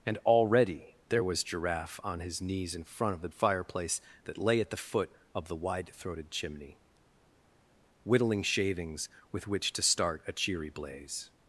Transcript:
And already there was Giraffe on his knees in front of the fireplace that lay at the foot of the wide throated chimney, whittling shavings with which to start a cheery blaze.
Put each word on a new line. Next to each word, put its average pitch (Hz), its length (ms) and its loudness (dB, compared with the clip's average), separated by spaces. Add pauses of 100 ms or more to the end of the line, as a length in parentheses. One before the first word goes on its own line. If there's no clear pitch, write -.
And 104 140 0
already 110 760 4 (140)
there 95 140 4
was 90 200 0
Giraffe 85 600 -4
on 90 180 -4
his 87 200 -6
knees 92 340 -4
in 82 80 -8
front 104 320 -2
of 78 60 -10
the 87 100 -6
fireplace 92 680 0 (240)
that - 140 -8
lay 113 220 4
at 104 100 -2
the - 60 -4
foot - 340 -2 (240)
of 80 120 -4
the 85 100 -4
wide 90 360 -2
throated 82 380 -8
chimney, 73 480 -10 (1200)
whittling 113 400 4
shavings 87 680 -2 (220)
with 101 160 -6
which 101 260 -2
to 107 100 -2
start 85 440 2
a 95 60 -8
cheery 80 380 -4
blaze. 71 600 -10 (180)